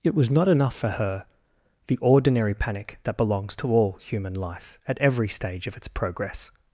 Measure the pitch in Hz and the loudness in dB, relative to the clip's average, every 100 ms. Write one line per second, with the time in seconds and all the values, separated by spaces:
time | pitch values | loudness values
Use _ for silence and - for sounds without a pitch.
0 | 165 151 120 143 190 151 135 - 113 98 | 2 2 4 4 4 4 2 -2 -4 -2
1 | 101 95 - _ _ _ _ _ - 131 | -4 -4 -10 _ _ _ _ _ -4 0
2 | 123 135 135 123 107 101 - 101 - - | 6 6 6 2 0 -2 -4 -6 -10 -8
3 | - - 110 101 101 - 131 113 104 95 | -8 0 0 0 -4 -6 2 2 2 -2
4 | - 110 95 95 90 90 - - - 131 | -8 -6 -4 -6 -6 -8 -16 -14 -8 0
5 | 139 123 107 - 98 90 101 - - - | 0 2 -2 -2 -6 -8 -10 -10 -10 -6
6 | 92 87 98 - - _ _ | -6 -6 -6 -6 -8 _ _